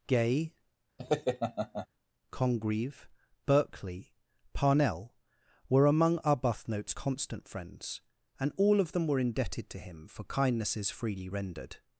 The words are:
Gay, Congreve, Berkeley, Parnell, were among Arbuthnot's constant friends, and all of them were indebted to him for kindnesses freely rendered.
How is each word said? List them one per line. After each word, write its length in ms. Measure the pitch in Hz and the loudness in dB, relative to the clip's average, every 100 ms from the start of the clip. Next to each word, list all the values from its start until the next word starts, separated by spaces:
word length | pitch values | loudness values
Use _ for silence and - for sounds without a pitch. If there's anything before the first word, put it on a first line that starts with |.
| - | 2
Gay, 480 | 120 117 135 160 _ _ _ _ _ - 143 - 120 113 - 107 - - _ _ _ _ | 2 2 0 -2 _ _ _ _ _ -2 -2 0 -4 -6 -6 -8 -8 -12 _ _ _ _
Congreve, 760 | - 127 117 107 107 127 - - - _ _ | -2 0 0 0 -2 -4 -8 -20 -20 _ _
Berkeley, 680 | - 143 - - 98 90 - _ _ _ - | 2 2 2 -8 -10 -10 -14 _ _ _ -10
Parnell, 600 | - 143 143 135 85 107 _ _ _ _ _ _ | 0 4 4 4 0 -10 _ _ _ _ _ _
were 180 | 131 143 | 4 6
among 320 | 151 165 170 | 6 4 2
Arbuthnot's 760 | 147 139 123 110 - 104 - | 2 2 2 -2 -4 -6 -4
constant 560 | - 139 131 - 110 - | -6 -4 -4 -6 -10 -10
friends, 540 | 95 87 82 - - _ _ _ _ | -12 -10 -12 -12 -12 _ _ _ _
and 120 | 139 - | -4 2
all 240 | 202 208 | 4 4
of 120 | 180 | 2
them 140 | 175 160 | 0 0
were 140 | 135 | 2
indebted 500 | 123 113 117 - - | 0 0 -2 -4 -8
to 80 | - | -12
him 300 | 78 82 78 | -12 -14 -14
for 160 | - | -14
kindnesses 640 | 101 - 135 117 104 110 101 | -6 0 0 0 -2 -4 -6
freely 400 | - 113 98 92 | -4 -4 -4 -4
rendered. 500 | 101 98 82 65 - _ | -4 -6 -8 -12 -14 _